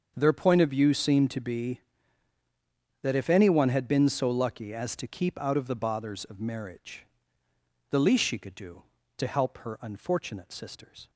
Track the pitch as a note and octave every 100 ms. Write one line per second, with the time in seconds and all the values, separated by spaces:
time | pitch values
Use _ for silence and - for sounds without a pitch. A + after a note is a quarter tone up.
0 | _ - D3 D#3 F#3 F3+ D#3 C3+ C#3+ C#3
1 | - C#3 C3+ C3+ A#2+ A#2 A#2+ B2 _ _
2 | _ _ _ _ _ _ _ _ _ _
3 | C3+ C3 B2+ F3+ G#3 D#3+ C3 C3+ B2 C#3+
4 | C#3+ - B2+ B2 B2 - G#2 A2+ A#2+ -
5 | B2 - F3+ - C#3 C#3 B2 A#2+ A2+ A2
6 | A2 G2 - G2 A2+ A2+ G2+ F2 - -
7 | _ _ _ _ _ _ _ _ _ C#3
8 | D#3 B3+ - A2 G2+ - F#2 E2+ _ _
9 | _ - B2+ C#3+ C3 - A#2 A2 A2+ G2+
10 | - F3+ - G2+ F2 - G#2+ - - -
11 | -